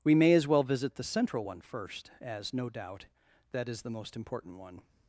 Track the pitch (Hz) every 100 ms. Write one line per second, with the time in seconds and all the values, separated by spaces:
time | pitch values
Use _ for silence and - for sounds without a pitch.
0 | 151 156 165 170 143 147 131 135 131 -
1 | - 226 247 123 98 95 - 123 92 -
2 | - _ 123 107 101 127 123 117 92 98
3 | - _ _ _ _ 127 120 117 120 113
4 | 107 - 110 120 87 90 92 90 _ _